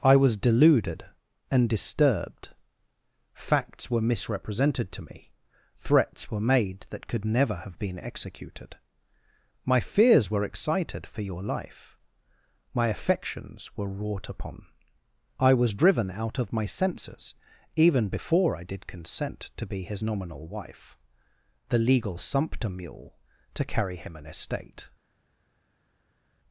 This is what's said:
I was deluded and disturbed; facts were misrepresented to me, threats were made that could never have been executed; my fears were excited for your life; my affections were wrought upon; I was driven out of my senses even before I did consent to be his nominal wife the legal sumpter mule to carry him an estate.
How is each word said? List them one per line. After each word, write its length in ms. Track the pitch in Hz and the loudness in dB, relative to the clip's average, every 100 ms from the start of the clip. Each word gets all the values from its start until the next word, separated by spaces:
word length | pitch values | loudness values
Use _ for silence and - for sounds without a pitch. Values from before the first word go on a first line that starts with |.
I 120 | 135 | 6
was 200 | 139 135 | 6 6
deluded 680 | 107 123 113 160 135 98 80 - _ _ _ _ | 4 2 6 8 6 2 -8 -12 _ _ _ _
and 180 | 131 120 | 2 2
disturbed; 840 | 107 - - 143 95 85 - - - _ _ _ _ _ _ _ | 2 0 2 2 2 -4 -12 -20 -20 _ _ _ _ _ _ _
facts 580 | - - 147 - - - | -18 -2 -2 -2 -8 -2
were 100 | 117 | 0
misrepresented 920 | 113 117 - 104 - 101 143 139 104 | 0 0 0 -4 -4 0 0 0 -6
to 100 | - | -8
me, 280 | 80 - _ _ _ _ _ | -12 -16 _ _ _ _ _
threats 560 | _ - 139 - - - | _ 2 4 2 -6 -6
were 100 | 107 | -2
made 460 | 113 131 98 95 - | 2 2 2 -6 -10
that 160 | 104 | -12
could 180 | - 120 | -6 -4
never 340 | 110 117 131 90 | 0 2 2 0
have 200 | 95 - | -8 -6
been 220 | 101 90 | -6 -6
executed; 760 | - - 95 - 76 - - - _ _ _ _ _ _ _ _ | -8 -8 -8 -10 -14 -14 -16 -18 _ _ _ _ _ _ _ _
my 160 | - 127 | 0 0
fears 520 | - - 240 180 92 | 2 4 6 6 4
were 120 | 104 | 0
excited 640 | 101 - - 180 - 92 | -2 -2 -2 -2 -4 -8
for 160 | - - | -10 -8
your 220 | 98 90 | -6 -6
life; 560 | 101 135 - - - _ _ _ _ _ _ _ _ | -4 -6 -8 -18 -20 _ _ _ _ _ _ _ _
my 140 | 120 117 | -2 0
affections 920 | - - 185 - - - - - - | 0 0 -2 -2 -10 -12 -12 -10 -6
were 160 | 101 | -6
wrought 340 | 98 104 101 - | -4 -4 -4 -6
upon; 380 | - 82 - - _ _ _ _ _ _ - | -6 -6 -8 -18 _ _ _ _ _ _ 2
I 160 | 131 | 4
was 280 | 127 120 101 | 4 2 4
driven 300 | 170 147 95 | 4 4 -2
out 300 | 95 113 - | -4 -4 -4
of 140 | 117 | -2
my 120 | 113 | -2
senses 680 | 104 - 190 - - - - - _ _ _ | 0 0 0 -2 -8 -8 -10 -10 _ _ _
even 320 | - 165 139 101 | 4 4 4 0
before 480 | 101 - 175 175 | -4 0 2 2
I 80 | 85 | -2
did 240 | 87 95 - | -6 -10 -10
consent 640 | 87 82 - 143 - - - | -10 -6 -4 -4 -6 -14 -10
to 80 | |
be 180 | 98 98 | -6 -6
his 200 | 90 101 | -6 -4
nominal 460 | 110 104 90 73 82 | -2 -4 -6 -10 -10
wife 480 | 104 - - - - _ _ _ _ _ _ _ | -10 -10 -16 -20 -20 _ _ _ _ _ _ _
the 100 | 120 | 0
legal 400 | 113 131 107 87 | 4 2 2 -4
sumpter 500 | - 135 156 - 104 | -2 0 0 -2 -2
mule 460 | 92 85 50 - _ _ _ _ | -4 -10 -12 -18 _ _ _ _
to 100 | - | -6
carry 300 | 139 - 98 | 0 0 0
him 200 | 90 - | -4 -10
an 120 | 80 76 | -12 -10
estate. 640 | - - - - - - _ _ _ _ _ _ _ _ _ _ _ _ _ _ _ _ | -8 -6 -8 -8 -18 -20 _ _ _ _ _ _ _ _ _ _ _ _ _ _ _ _